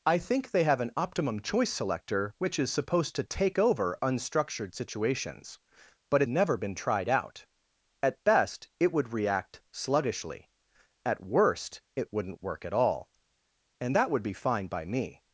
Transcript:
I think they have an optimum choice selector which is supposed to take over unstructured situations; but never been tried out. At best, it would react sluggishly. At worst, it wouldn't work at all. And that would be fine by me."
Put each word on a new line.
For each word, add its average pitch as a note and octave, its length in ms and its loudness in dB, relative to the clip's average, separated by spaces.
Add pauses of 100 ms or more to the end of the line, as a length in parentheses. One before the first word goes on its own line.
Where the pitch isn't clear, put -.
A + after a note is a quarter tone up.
I E3 120 4
think C4 320 0
they F3+ 140 4
have C#3+ 180 4
an A#2+ 160 -2
optimum C#3+ 440 -2
choice A#3 300 0
selector G2 680 -2
which F3+ 180 -2
is C3+ 160 0
supposed D#3+ 420 0
to B2+ 80 0
take - 360 -2
over C3 420 2
unstructured B2+ 720 -2
situations; A2 840 -4 (500)
but C#3 200 6
never D#3 280 2
been G2+ 200 -4
tried G#2 320 -2
out. - 360 -2 (560)
At - 220 0
best, - 460 2 (100)
it F3 140 2
would C3 200 -2
react G2+ 500 0 (100)
sluggishly. C3 760 -4 (560)
At G#2+ 220 -2
worst, A#2+ 560 0 (140)
it - 160 -4
wouldn't F#2+ 280 -4
work F2+ 240 -8
at F2+ 100 -6
all. G#2+ 360 0 (720)
And B2+ 160 -2
that A3+ 160 2
would B2+ 100 0
be G2+ 240 -4
fine G#2 220 -2
by F2 160 -6
me." F#2 500 -6